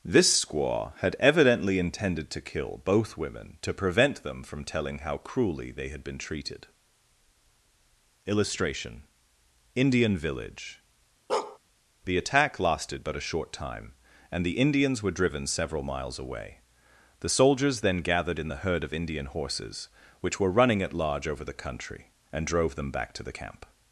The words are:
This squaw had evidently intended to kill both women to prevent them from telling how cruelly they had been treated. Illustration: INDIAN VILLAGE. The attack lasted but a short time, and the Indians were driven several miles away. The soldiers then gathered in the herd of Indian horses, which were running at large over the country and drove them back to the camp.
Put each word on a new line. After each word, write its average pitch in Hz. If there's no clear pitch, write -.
This 131
squaw 62
had 92
evidently 120
intended 87
to 67
kill 53
both 107
women 60
to 98
prevent 98
them 65
from 73
telling 71
how 73
cruelly 73
they 67
had 71
been 67
treated. -
Illustration: 85
INDIAN 123
VILLAGE. 67
The 90
attack 143
lasted 76
but 73
a -
short 80
time, 55
and 87
the 87
Indians 135
were 98
driven 80
several 78
miles 65
away. 60
The -
soldiers 135
then 92
gathered 85
in 78
the 73
herd 87
of 73
Indian 78
horses, 64
which -
were 95
running 110
at 85
large 76
over 71
the 71
country -
and 80
drove 82
them 71
back 64
to -
the 62
camp. -